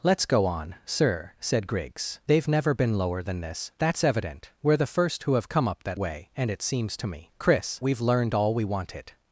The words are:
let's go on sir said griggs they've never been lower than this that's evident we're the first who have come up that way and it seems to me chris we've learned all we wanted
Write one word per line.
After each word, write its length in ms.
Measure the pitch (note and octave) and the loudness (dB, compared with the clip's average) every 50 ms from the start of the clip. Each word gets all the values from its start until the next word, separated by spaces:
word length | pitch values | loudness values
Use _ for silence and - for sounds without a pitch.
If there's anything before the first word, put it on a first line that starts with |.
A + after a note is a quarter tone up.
| - | 4
let's 220 | F3 F#3+ - - | 4 4 4 2
go 220 | - C#3 A2 G2 | 2 4 4 4
on 300 | F#2 F2 D#2+ D#2 E2+ F2+ - _ | 4 0 -2 -6 -8 -12 -14 _
sir 500 | - - - D#3 A#2+ F2+ E2 D#2 F2+ - _ | -8 0 2 2 2 2 -2 -6 -14 -16 _
said 280 | - - C3+ A#2 F#2+ | -4 0 0 0 0
griggs 540 | - A#2 F#2 D2+ B1+ - - - - - - _ | -2 -4 -4 -4 -6 -8 -8 -8 -8 -8 -8 _
they've 220 | - D3+ D#3+ D3+ | 4 4 4 4
never 260 | - D3+ D3+ C#3+ D#3 C#3 | 2 0 2 2 0 2
been 240 | - C3 A#2 A2 | 2 2 2 2
lower 240 | G2+ F#2 F2+ F2 F#2 | 2 0 0 -2 -4
than 200 | F2 F#2+ F#2 F2+ | -4 -4 -4 -4
this 300 | E2+ D#2+ E2 - - - _ | -6 -8 -8 -10 -10 -12 _
that's 260 | _ D#3+ D#3+ D#3+ - - | _ -2 0 0 2 2
evident 460 | D3 A2 A2+ G2+ E2 C#2 C#2 - - _ _ - | 2 2 2 -2 -4 -10 -12 -18 -20 _ _ 2
we're 180 | D3 D3+ D3 | 2 4 4
the 60 | D3+ | 2
first 340 | - - F3 F3 E3+ - - - | 0 2 0 0 0 -2 -4 0
who 120 | C#3+ C3+ | 2 2
have 120 | A#2+ - | 2 0
come 200 | - - D#3+ C3 | 0 0 0 0
up 160 | G#2 F2 _ _ | 0 -2 _ _
that 160 | G2+ F2+ | -6 -4
way 380 | G2 G2 E2+ D#2 D2+ E2+ _ _ | -2 -4 -4 -4 -8 -12 _ _
and 140 | - C3 A2+ | -4 -2 -2
it 140 | G2+ - - | -2 -4 -4
seems 340 | - C#3 B2+ A2+ G2+ - | -4 -2 -2 -2 -4 -6
to 100 | - - | -6 -6
me 220 | G#2 E2 D2 E2+ _ _ | -6 -6 -8 -12 _ _
chris 440 | _ - F#3 D3+ E2+ - - - - | _ 2 4 4 4 2 -6 -10 -4
we've 220 | B2+ C3+ C3+ A2 | -2 -2 0 2
learned 320 | A#2 A#2+ B2 B2 A#2+ A2+ A2 | 2 2 2 2 2 2 2
all 200 | G#2 G#2+ G#2+ A2+ | 2 2 2 2
we 120 | A#2 A2 | 0 -2
wanted 480 | F#2+ G2+ G2 F2 - - D2 - - - _ _ _ | -2 -2 -4 -4 -8 -12 -14 -14 -16 -20 _ _ _